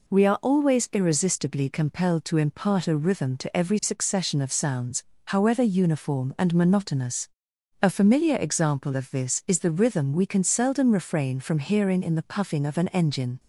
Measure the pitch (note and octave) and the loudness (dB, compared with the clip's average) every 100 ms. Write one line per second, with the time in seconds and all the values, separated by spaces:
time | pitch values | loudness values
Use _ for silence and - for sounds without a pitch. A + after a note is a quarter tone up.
0 | _ G3 G3 G#3 B3 C#4+ C#4+ B3+ - G#3+ | _ 4 4 2 2 2 2 2 0 0
1 | F3 D3+ F#3 - C#3+ C#3+ C#3 - D3+ - | 0 2 0 -2 -4 -4 -4 -2 -4 0
2 | F3+ E3 - D#3+ D3+ - G#3 G3 E3 D3+ | 0 0 0 0 0 -2 -2 0 0 0
3 | E3 G3 C3+ C3 - F3+ F3 G#3 - G#3 | 0 -2 -2 -4 -4 -4 0 -2 -2 -4
4 | - G3 E3+ D3 C3+ - D3+ B2+ B2 B2 | -2 -2 -2 -2 -2 -2 -2 -2 -4 -8
5 | - - - G3 G#3+ A#3+ A#3+ F#3 F3+ D#3 | -12 -20 -4 0 2 2 2 2 2 0
6 | - C#3 C3 - F3+ E3+ F3 G3+ G3 C#3 | -2 -2 -4 -2 0 4 4 2 0 -4
7 | B2 - - _ _ _ _ _ G3 - | -4 -8 -10 _ _ _ _ _ 0 4
8 | G3+ C4+ E4 C4+ D#3 - D#3 C#3 D3 C3+ | 4 6 2 0 -2 0 0 0 -2 -4
9 | C3 C3+ B2+ - - F3+ F3+ D#3+ A#3+ F3+ | -4 -6 -4 -6 -2 0 0 0 0 0
10 | C#3 D3+ G3 G3 F3+ - B3+ C4+ B3+ G3+ | 0 0 0 0 0 0 0 2 2 2
11 | - E3 C3+ C3 - D#3 C#3 G#3 G3 F#3 | 0 -2 -2 -4 -2 -4 0 0 2 0
12 | F#3 D#3+ - G#3 F#3+ D3+ C#3+ D3+ F3+ F#3 | 0 -2 -2 -6 -4 -2 -2 -2 -2 0
13 | D#3+ C3+ B2 B2+ | 0 0 -4 -6